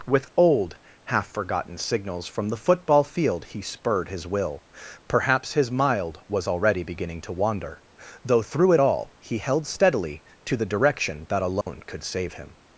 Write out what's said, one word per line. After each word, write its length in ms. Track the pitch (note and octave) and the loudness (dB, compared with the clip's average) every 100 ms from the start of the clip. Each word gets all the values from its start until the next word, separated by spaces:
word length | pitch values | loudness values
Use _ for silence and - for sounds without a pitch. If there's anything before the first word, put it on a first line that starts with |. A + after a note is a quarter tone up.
| - | 2
With 240 | C3+ - | 0 2
old, 440 | - F3 C3 F2+ - - - | 4 4 4 0 -8 -20 -20
half 240 | - A2+ G2 | -2 -2 0
forgotten 500 | - F#2+ F#2 - E2+ | -6 -2 -4 -4 -10
signals 480 | - A#2 G2 F2 - | -4 -4 -4 -8 -6
from 220 | - G#2 | -4 -4
the 80 | A#2 | -2
football 460 | - F3+ - D3 | 2 2 4 2
field 420 | C#3 - C#3+ F2 | 4 0 0 0
he 160 | - G#2 | -6 -10
spurred 480 | - - A#2+ G2+ D#2 | -10 -6 -2 -2 -2
his 160 | F#2 | -8
will. 380 | D#2+ G2+ F2 C#2+ _ - - - - | -4 -2 -2 -6 _ -20 -20 -20 0
Perhaps 460 | A#2+ - C3 - | 2 4 0 2
his 160 | D3+ A#2+ | 0 0
mild 540 | B2+ C#3 A2 E2+ - - | 2 2 2 -2 -8 -4
was 200 | G2+ F#2+ | -2 0
already 340 | F2 G#2+ F#2 | 2 2 2
beginning 400 | F2 F2 E2+ E2 | -4 -6 -6 -8
to 120 | - | -8
wander, 500 | F2 G#2 G#2 C#2+ D#2 _ - - - | -2 0 -2 -6 -12 _ -20 -20 -14
though 160 | B2 A#2+ | 0 0
through 300 | G#2+ C#3 F#3 | 2 2 4
it 100 | E3 | 6
all 340 | C3+ D#2 - _ | 4 2 -4 _
he 200 | - A2+ | -8 -6
held 280 | C3+ C#3+ D3+ | -2 -2 -2
steadily 560 | - F#3+ C3 D#2+ D2+ - - | 2 2 4 -4 -8 -16 -16
to 100 | - | -4
the 100 | A#2+ | -2
direction 600 | G#2 G#2 C#3 - - D2+ D#2+ | 0 2 2 2 -6 -6 -4
that 140 | G2 | -2
alone 400 | F#2 F#2+ F#2+ D#2 | 0 -2 -4 -10
could 200 | - F2+ | -14 -12
save 300 | - F#2+ F2 | -8 -6 -6
him. 200 | - D2 - _ | -8 -18 -20 _